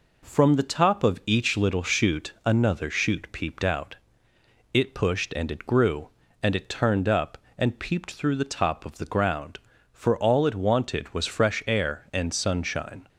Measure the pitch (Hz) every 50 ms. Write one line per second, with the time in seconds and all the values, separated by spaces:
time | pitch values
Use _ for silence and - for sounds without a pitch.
0 | _ _ _ _ - - - - 143 147 147 135 135 - - - 170 185 202 -
1 | - 107 92 - - - 107 120 120 - - 107 101 98 95 90 90 - - -
2 | 113 98 80 76 - - - _ _ 117 110 117 120 110 87 - 80 76 - -
3 | - - 101 82 - - - - 92 78 - - 98 95 82 71 73 - - -
4 | _ _ _ _ _ _ _ _ _ _ _ _ _ _ - 123 135 - _ -
5 | 110 90 90 - - - - - 85 78 78 73 - - 117 127 123 98 76 73
6 | 76 - _ _ _ _ _ _ - 104 95 92 - _ - - 120 117 104 98
7 | 92 107 107 87 76 - - - _ _ _ - 123 123 123 - - - 175 175
8 | - - - - - 147 139 135 139 139 - - 95 82 78 - - 80 - -
9 | 82 - - 101 101 95 80 73 73 78 - - _ _ _ _ _ _ _ -
10 | - 120 110 - 101 113 120 139 156 151 117 98 92 101 113 127 120 - - -
11 | 73 - - 85 82 - - - 113 107 - - - - 113 107 87 73 73 -
12 | - - - 95 87 85 - - - 101 90 87 82 - - 82 78 - - 95
13 | - _ _